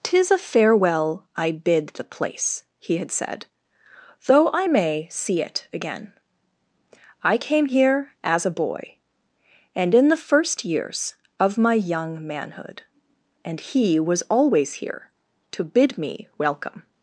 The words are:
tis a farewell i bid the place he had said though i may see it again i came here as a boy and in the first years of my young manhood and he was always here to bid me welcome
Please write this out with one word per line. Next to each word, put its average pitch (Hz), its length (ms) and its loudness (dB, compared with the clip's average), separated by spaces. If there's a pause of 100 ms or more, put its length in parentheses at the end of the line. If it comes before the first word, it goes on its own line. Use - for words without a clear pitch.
tis 370 280 2
a 392 60 4
farewell 185 880 2 (100)
i 165 160 -2
bid 160 380 0
the - 140 -12
place - 600 -6 (160)
he - 180 -2
had 156 140 -8
said - 340 -8 (800)
though 294 260 6
i 381 160 -2
may 170 460 0
see 175 300 -2
it - 320 -8
again 156 400 -10 (1080)
i 185 140 2
came 302 280 0
here 269 480 2 (100)
as 170 220 0
a 180 60 0
boy 156 440 -6 (800)
and 180 180 2
in 262 160 6
the 311 140 2
first - 400 0
years - 520 -6 (240)
of 196 180 0
my 226 180 2
young 165 500 -4
manhood 147 580 -10 (600)
and 160 160 -8
he 196 400 2
was 170 240 0
always 226 520 2
here - 360 -12 (400)
to - 120 -6
bid 254 340 2
me - 400 -8
welcome - 460 -4 (200)